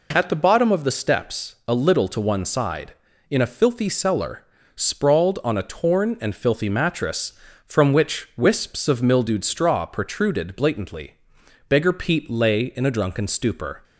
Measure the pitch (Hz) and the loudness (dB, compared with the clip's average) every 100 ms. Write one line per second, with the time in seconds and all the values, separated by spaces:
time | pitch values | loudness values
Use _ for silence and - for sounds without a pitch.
0 | _ 165 180 160 180 226 240 185 135 - | _ -2 0 2 4 4 4 2 0 -2
1 | - 104 - - - _ - 120 151 175 | -2 -2 -2 -14 -14 _ -4 0 2 2
2 | 95 - 104 101 92 131 104 78 - - | 0 -2 -2 -2 -2 -4 -4 -6 -12 -20
3 | _ _ _ 139 120 - 240 240 208 - | _ _ _ -2 -2 2 2 2 -4 -2
4 | 190 165 - - _ _ _ - - - | -2 -2 -4 -10 _ _ _ -8 -6 0
5 | 143 151 180 196 117 107 - - 170 180 | 4 4 4 0 -2 -2 -4 -2 0 2
6 | 214 233 107 101 123 110 104 101 165 - | 0 -2 -6 -2 -2 0 -2 -2 -2 -4
7 | 80 - - - - - _ - 143 139 | -6 -6 -10 -14 -20 -20 _ 4 4 4
8 | 151 - - - 143 226 - - - 127 | 2 -4 -12 2 2 2 -6 -6 -2 0
9 | 123 127 113 107 95 - 170 117 85 - | 2 2 2 -2 -4 -2 0 0 -4 -6
10 | 98 - 208 131 85 101 147 123 92 80 | -8 -2 -2 -2 -6 -2 -2 -2 -10 -12
11 | 71 _ _ _ _ _ _ 139 175 180 | -14 _ _ _ _ _ _ 2 2 -2
12 | - 160 - 113 113 107 123 - 135 110 | 0 -2 -2 0 2 2 -2 -2 -2 -2
13 | 95 - 101 - 120 85 73 71 _ | -4 -4 -6 -2 -2 -2 -8 -12 _